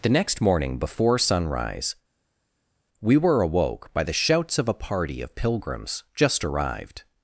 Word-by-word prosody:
The 120 - +1
next 195 - +2
morning 75 - +1
before 120 - +1
sunrise, 80 - 0 1.1
we 120 +6 +5
were 170 +3 +4
awoke 90 +1 -1
by - - +1
the - - -5
shouts 165 0 +2
of 120 - 0
a - - +2
party 85 -10 -5
of 60 - -10
pilgrims 115 -3 -4
just - - +2
arrived. 70 -3 -5
100 Hz, 150 wpm, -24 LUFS, -, 1.1 s, we